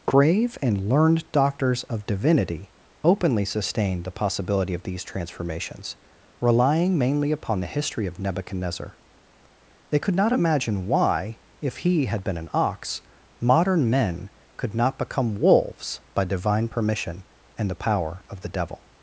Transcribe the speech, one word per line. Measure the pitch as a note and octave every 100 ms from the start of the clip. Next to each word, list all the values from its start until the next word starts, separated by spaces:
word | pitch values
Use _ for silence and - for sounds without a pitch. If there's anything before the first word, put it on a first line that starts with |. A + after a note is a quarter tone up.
| -
Grave | C#3 C#3+ G3 A#3 -
and | C3 G2 G2
learned | C#3 D#3+ D#3+ -
doctors | D3 C#3 - C3 B2
of | - A2
divinity | - G2 C3 E3 F2+ E2 G2 _ _ _
openly | D#3 G3+ E3 A2
sustained | G2 A2 - - G2+ F2+
the | F2+
possibility | - G#2 - F#2 G2+ F#2
of | F2+
these | F#2+ F2+
transformations, | - G2 E2 - E2+ E2 - - - - _ - _ _
relying | A#2+ A#2 B2+ D#3+ F3+ F3
mainly | B2+ D3 D3
upon | D3+ - G2+
the | F#2
history | D3 - - G2
of | E2+
Nebuchadnezzar. | F#2+ F2 - F#2 F2+ - - - _ _ _ _ _ _ _ _ _
They | D3
could | -
not | F3 G#3+
imagine | F3+ E3+ D3+ - G2+ F#2
why, | D3+ C#3 E2 G2 A2+ _ -
if | C#3 -
he | F3 F3+
had | A#2 G#2+
been | G2+ F2
an | E2
ox, | D#3 B2+ - - - - - _ _
modern | A#2+ C#3 F#3 F3+ A#2
men | C3 G#2 E2+ F#2 _ _ -
could | A2+
not | A2 B2 -
become | - - A#2+
wolves | G2+ E3 C#3 - - - - -
by | -
Divine | F#2 F#2 G#2 G#2+ A2+
permission | - G#2+ G#2+ - E2+ - _ _ -
and | G#2
the |
power | F2+ A2+ G2+ D#2+ F2 -
of | F#2+
the | F2+
devil. | F2+ E2+ - - _